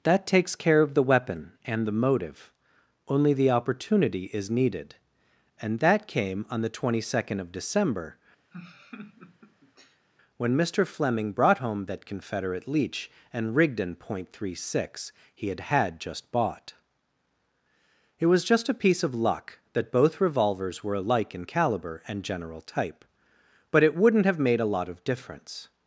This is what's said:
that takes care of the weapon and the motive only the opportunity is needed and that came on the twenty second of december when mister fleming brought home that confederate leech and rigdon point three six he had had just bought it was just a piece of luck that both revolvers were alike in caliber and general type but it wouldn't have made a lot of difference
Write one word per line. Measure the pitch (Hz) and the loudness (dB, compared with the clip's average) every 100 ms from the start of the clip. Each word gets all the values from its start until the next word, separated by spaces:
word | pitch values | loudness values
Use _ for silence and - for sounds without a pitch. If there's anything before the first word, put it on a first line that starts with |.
that | 160 190 | 2 2
takes | - 190 180 | 4 2 2
care | - 165 156 | -4 2 4
of | 147 | 4
the | 143 | 2
weapon | 131 131 127 85 82 _ | 4 2 2 -10 -10 _
and | - 113 110 | -6 -2 -2
the | |
motive | 107 127 131 78 71 - _ _ _ _ _ - | 0 0 0 -4 -12 -20 _ _ _ _ _ -4
only | 139 147 | 0 2
the | 135 131 | 4 2
opportunity | 120 123 127 - 214 135 92 92 | 2 0 -6 0 2 2 -2 -6
is | 107 98 | -8 -2
needed | 117 127 92 71 - _ _ _ _ _ _ | 0 0 -2 -12 -20 _ _ _ _ _ _
and | 110 113 | -6 0
that | 156 214 - | 2 2 0
came | 143 98 95 107 | -4 -2 -6 -6
on | 117 | -4
the | 113 | -4
twenty | - 127 113 | -4 -2 -2
second | - 120 - 101 | 0 -2 -2 -6
of | 87 | -6
december | 90 - 208 190 95 78 - _ _ _ 175 175 - - 208 208 240 165 _ 214 _ _ _ _ _ _ _ _ _ | -10 -4 -2 0 -2 -8 -16 _ _ _ -20 -20 -20 -20 -20 -20 _ -20 _ _ _ _ _ _ _ _ _ _ _
when | 120 131 | 0 0
mister | 170 - | 0 0
fleming | 180 - 139 113 107 | -2 0 0 0 -2
brought | 98 151 196 | 2 4 4
home | 123 104 | -2 -4
that | 95 92 - | -6 -10 -8
confederate | 98 - 101 92 92 123 | -12 -6 -4 -4 -6 -2
leech | 151 107 - - _ _ | -2 -2 -4 -14 _ _
and | 123 110 | -6 -2
rigdon | 123 165 107 92 85 | 2 2 0 -6 -6
point | - 98 87 | -8 -8 -8
three | - 101 | -8 -8
six | 87 - 135 90 - - _ _ | -8 -6 -4 -4 -10 -16 _ _
he | _ 101 | _ -8
had | 87 | -6
had | - 143 98 80 | 0 0 0 -4
just | 90 80 _ | -12 -12 _
bought | 120 107 76 - _ _ _ _ _ _ _ _ _ _ _ _ _ _ _ | -2 -2 -4 -18 _ _ _ _ _ _ _ _ _ _ _ _ _ _ _
it | 165 | 4
was | 180 | 4
just | - 233 233 | 4 2 2
a | 233 | 2
piece | 196 175 | 4 4
of | 160 | 0
luck | 120 113 78 - - _ | 0 0 0 -8 -20 _
that | 120 113 | -4 0
both | 123 156 - | 4 4 4
revolvers | 185 135 104 95 95 85 | 0 2 0 0 -6 -6
were | 104 | -4
alike | 101 95 120 101 | -4 0 0 0
in | 92 | -8
caliber | 87 170 160 98 82 80 - | -6 0 0 -2 -6 -12 -8
and | 104 | -8
general | 92 90 82 80 | -6 -6 -8 -12
type | - - 92 - _ _ _ _ _ _ _ | -8 -6 -6 -8 _ _ _ _ _ _ _
but | 156 | 4
it | 156 151 | 4 6
wouldn't | 226 220 | 4 6
have | 196 170 | 2 2
made | 131 117 | 2 4
a | 113 | 2
lot | 95 90 | 0 -2
of | 87 | -6
difference | - 123 - 76 - - - _ | -4 -4 -6 -18 -16 -18 -18 _